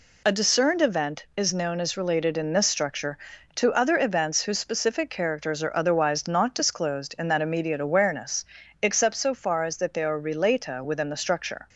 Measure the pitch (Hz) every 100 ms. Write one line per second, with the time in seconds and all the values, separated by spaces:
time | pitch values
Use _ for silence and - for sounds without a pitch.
0 | _ _ 214 202 208 - 269 349 285 165
1 | 147 151 - - 190 185 175 175 170 190
2 | 180 165 160 160 156 175 208 - 147 -
3 | 147 151 - - _ - 247 - 254 339
4 | 226 180 156 156 - 202 - 226 226 226
5 | 320 - 170 151 160 151 156 170 165 165
6 | 151 151 - 170 233 - 302 - 160 139
7 | 139 - 165 156 156 165 160 147 147 180
8 | 202 139 110 - - - - _ 208 -
9 | 226 - 277 254 196 165 160 - 175 165
10 | 156 151 151 156 196 254 - 127 139 151
11 | 147 147 - 170 - - -